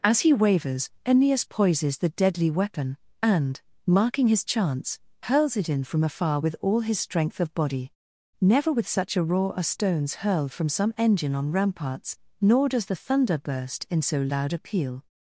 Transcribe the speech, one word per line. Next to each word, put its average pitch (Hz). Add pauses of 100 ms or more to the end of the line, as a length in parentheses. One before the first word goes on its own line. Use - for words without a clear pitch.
As 214
he 320
wavers 185 (160)
Aeneas 262
poises 160
the 170
deadly 175
weapon, 151 (240)
and, 156 (240)
marking 220
his 220
chance, 143 (220)
hurls 294
it 190
in 139
from 156
afar 156
with 156
all 202
his 220
strength -
of 170
body. 139 (500)
Never 247
with 240
such -
a 175
roar 185
are 180
stones 165
hurled 170
from 156
some 208
engine 190
on 143
ramparts, 170 (240)
nor 247
does 247
the 190
thunder 247
burst 131
in 165
so 147
loud 139
a 165
peal. 135 (200)